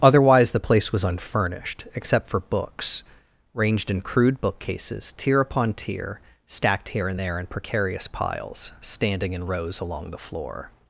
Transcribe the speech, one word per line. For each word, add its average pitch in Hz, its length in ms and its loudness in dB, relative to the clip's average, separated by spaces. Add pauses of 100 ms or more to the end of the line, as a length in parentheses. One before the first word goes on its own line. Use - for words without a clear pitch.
Otherwise 135 500 8
the 117 80 0
place - 320 2
was 98 120 0
unfurnished 90 880 -4
except - 340 0
for - 120 -2
books, - 640 -2 (500)
ranged 110 380 0
in 95 100 0
crude 127 400 2
bookcases, - 720 -4
tier 139 260 0
upon 127 340 0
tier, 95 460 -8 (280)
stacked - 420 -2
here 95 180 -4
and 92 140 -4
there 90 200 -4
in 90 80 -8
precarious 98 600 -4
piles, - 760 -6
standing 98 500 -2
in 90 140 -6
rows 87 340 -4
along 85 300 -8
the - 80 -12
floor. 69 520 -10 (200)